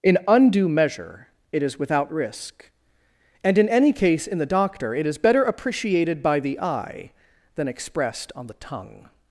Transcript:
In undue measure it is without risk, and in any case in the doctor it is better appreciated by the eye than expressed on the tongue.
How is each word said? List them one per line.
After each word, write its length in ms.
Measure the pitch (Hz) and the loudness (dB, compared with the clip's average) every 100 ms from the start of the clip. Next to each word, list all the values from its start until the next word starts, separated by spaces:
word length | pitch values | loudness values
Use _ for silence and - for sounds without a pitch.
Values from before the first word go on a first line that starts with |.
In 140 | 190 180 190 | 4 2 4
undue 400 | 233 262 196 185 | 6 6 4 2
measure 600 | 156 151 - 85 - - _ _ | 2 0 -2 -16 -18 -20 _ _
it 100 | 156 | -4
is 160 | 139 - | -4 -4
without 340 | 139 147 143 | -2 -2 -2
risk, 600 | 160 113 - - _ - _ _ _ _ _ _ _ | -4 -6 -8 -18 _ -20 _ _ _ _ _ _ _
and 140 | 190 196 | 2 4
in 120 | 214 | 4
any 240 | 233 294 | 4 4
case 320 | - 185 160 | 4 2 2
in 140 | - 175 | -2 -6
the 60 | 143 | -2
doctor 480 | 190 196 - 117 | 0 -2 -4 -6
it 100 | 123 | -2
is 140 | 151 147 | -4 2
better 240 | 220 262 | 4 4
appreciated 800 | 247 - 262 - 220 175 165 160 | 2 -2 -8 -6 -2 0 0 0
by 160 | 156 147 | 0 0
the 200 | 139 - | -2 -4
eye 520 | 180 131 - - - _ _ _ _ | -4 -6 -8 -14 -18 _ _ _ _
than 120 | - 139 | -8 -6
expressed 640 | 120 - 160 127 - - | -8 -10 -4 -4 -6 -16
on 120 | - 120 | -16 -16
the 80 | |
tongue. 540 | - - 123 107 101 - _ _ | -16 -14 -14 -14 -20 -20 _ _